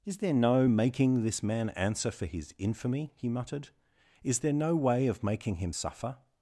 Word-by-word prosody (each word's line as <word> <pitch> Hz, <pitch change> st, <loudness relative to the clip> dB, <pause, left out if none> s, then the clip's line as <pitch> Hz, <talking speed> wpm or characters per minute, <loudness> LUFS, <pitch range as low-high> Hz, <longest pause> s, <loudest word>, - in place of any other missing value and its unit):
"Is 200 Hz, -3 st, -6 dB
there 190 Hz, -5 st, 0 dB
no 125 Hz, +1 st, +5 dB
making 125 Hz, +1 st, +4 dB
this 110 Hz, 0 st, -1 dB
man 110 Hz, +1 st, -1 dB
answer 100 Hz, +3 st, -1 dB
for -, -, -8 dB
his 75 Hz, -2 st, -8 dB
infamy?" 125 Hz, +8 st, -3 dB
he 125 Hz, -, -5 dB
muttered. 125 Hz, +4 st, -5 dB, 0.6 s
"Is 125 Hz, -2 st, +2 dB
there 150 Hz, 0 st, +1 dB
no 155 Hz, +3 st, +2 dB
way 130 Hz, -4 st, +3 dB
of 115 Hz, 0 st, -2 dB
making 105 Hz, -1 st, -2 dB
him 85 Hz, -2 st, -5 dB
suffer?" 120 Hz, -, -6 dB
120 Hz, 185 wpm, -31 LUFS, 110-135 Hz, 0.6 s, no